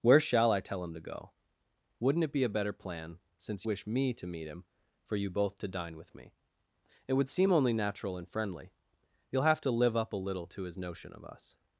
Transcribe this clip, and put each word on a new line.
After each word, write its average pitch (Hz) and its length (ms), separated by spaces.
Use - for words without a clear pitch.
Where 127 180
shall 117 320
I 98 80
tell 95 240
him 85 100
to 82 60
go?" - 320
"Wouldn't 147 240
it 143 80
be 135 120
a 120 60
better 104 240
plan, 85 460
since 107 300
wish 107 240
me 123 280
to - 140
meet 80 200
him, 82 180
for 107 100
you 101 140
both 101 300
to 101 80
dine 85 280
with 78 200
me? 62 180
It 135 60
would 135 160
seem 190 220
only 131 220
natural 101 440
and 87 100
friendly. 101 440
You'll 131 120
have 156 180
to 131 100
live 117 240
up 113 180
a 104 40
little 92 300
to - 160
his 87 140
notion 87 360
of 80 100
us." - 340